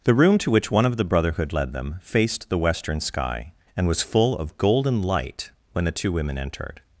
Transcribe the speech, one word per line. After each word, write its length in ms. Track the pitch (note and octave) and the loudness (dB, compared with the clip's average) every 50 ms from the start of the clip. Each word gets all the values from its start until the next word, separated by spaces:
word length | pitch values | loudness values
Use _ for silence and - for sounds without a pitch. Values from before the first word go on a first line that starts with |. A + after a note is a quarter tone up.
| _ | _
The 120 | - A#2 | 4 4
room 240 | B2 D#3 F#3+ G#3 G3+ | 6 6 6 4 2
to 100 | - - | 2 2
which 220 | A2+ A2 - - | 2 2 2 2
one 140 | - G#2 A#2 | 2 2 2
of 120 | B2+ A#2+ | 2 0
the 60 | A2 G#2 | 0 0
brotherhood 500 | E2+ F#2 E2+ E2 E2 D#2+ - D#2+ C#2+ D2+ | 2 2 2 2 2 0 -2 -4 -2 -2
led 200 | D2+ C#2 C2 C2 | -2 -2 -2 -4
them 260 | C2 B1+ C#2+ D#2 F#2 | -6 -6 -6 -8 -10
faced 480 | - - - A2+ A2 A2+ - - - _ | -12 -2 0 0 0 0 -2 -8 -6 _
the 80 | F#2+ | -2
western 420 | F2 E2 E2 E2+ - - - D#2 D#2 | 0 2 0 0 0 -4 -4 -4 -4
sky 540 | - - - - C2 B1 A#1+ A1+ A#1+ - _ _ _ _ _ | -4 -4 -4 -4 -4 -4 -6 -8 -10 -12 _ _ _ _ _
and 100 | - F2+ | 0 0
was 140 | E2+ E2 - | 2 2 0
full 340 | - - - A2 A2+ B2+ B2 | -2 0 2 2 2 2 0
of 200 | - D#2+ D2+ - | -2 -6 -8 -4
golden 460 | - - G2+ A2 C3+ C3+ C#3 B2+ A2 F#2 | 0 2 2 2 2 2 0 -2 0 -2
light 480 | F#2 F#2+ D#2+ B1+ - - - - - _ _ _ _ _ | -2 -2 -2 -4 -6 -12 -14 -16 -16 _ _ _ _ _
when 120 | F2 E2+ | -2 -2
the 60 | E2+ | -2
two 200 | D#2+ - - G2+ | -2 -2 -4 -2
women 280 | E2+ E2 D2+ D2 C2+ C2+ | -2 -2 -2 -2 -4 -6
entered. 420 | C2+ C2+ - - - - - - _ _ _ _ | -6 -8 -8 -10 -12 -14 -14 -18 _ _ _ _